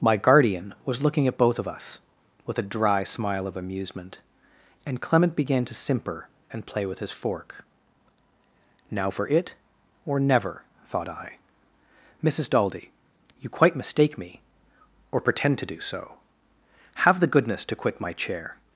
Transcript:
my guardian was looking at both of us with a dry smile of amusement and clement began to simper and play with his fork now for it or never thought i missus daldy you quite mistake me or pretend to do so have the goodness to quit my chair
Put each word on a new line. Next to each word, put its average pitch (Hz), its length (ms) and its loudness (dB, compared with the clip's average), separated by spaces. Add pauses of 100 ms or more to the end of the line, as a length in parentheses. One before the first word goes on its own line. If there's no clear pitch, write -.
my 110 140 4
guardian 104 560 4 (100)
was 127 200 -2
looking 147 240 2
at 127 100 -2
both 120 220 4
of 95 80 -4
us - 320 -12 (480)
with 110 100 -4
a 101 180 -6
dry 104 280 2
smile 98 420 -4
of 95 100 -6
amusement 92 640 -8 (640)
and 135 160 -6
clement 170 360 2
began 135 300 0
to 113 100 -10
simper 107 520 -4 (240)
and 113 140 -10
play 101 220 -4
with 95 100 -6
his 101 140 -8
fork - 520 -8 (1300)
now 98 220 -2
for - 160 -4
it 165 260 2 (500)
or 139 160 -2
never 117 440 2 (240)
thought 87 200 -4
i - 300 -12 (840)
missus 156 300 0
daldy 101 400 0 (520)
you 120 80 -10
quite - 260 4
mistake 151 420 0
me 90 240 -12 (680)
or 127 100 0
pretend - 380 0
to 95 80 -8
do 85 120 -10
so - 380 -10 (880)
have 180 140 6
the 165 140 2
goodness 117 320 2
to 110 100 -4
quit - 260 -4
my 87 100 -4
chair - 460 -8 (180)